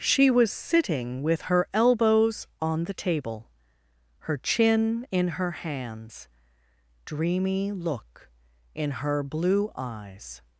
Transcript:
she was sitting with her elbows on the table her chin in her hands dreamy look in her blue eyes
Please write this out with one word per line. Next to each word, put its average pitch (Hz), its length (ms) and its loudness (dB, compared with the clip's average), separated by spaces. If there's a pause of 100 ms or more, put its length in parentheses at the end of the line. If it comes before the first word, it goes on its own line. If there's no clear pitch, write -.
she 269 280 4
was 233 200 4
sitting 127 680 0
with 160 200 2
her 180 340 2
elbows 220 720 4 (120)
on 160 260 0
the 190 80 -6
table 117 580 -4 (680)
her 151 160 -2
chin 226 720 0
in 180 200 0 (100)
her 175 120 -2
hands 120 760 -8 (760)
dreamy 185 680 0
look 170 580 -6 (440)
in 147 180 -2
her 143 320 -2
blue 180 500 0
eyes 107 680 -10 (180)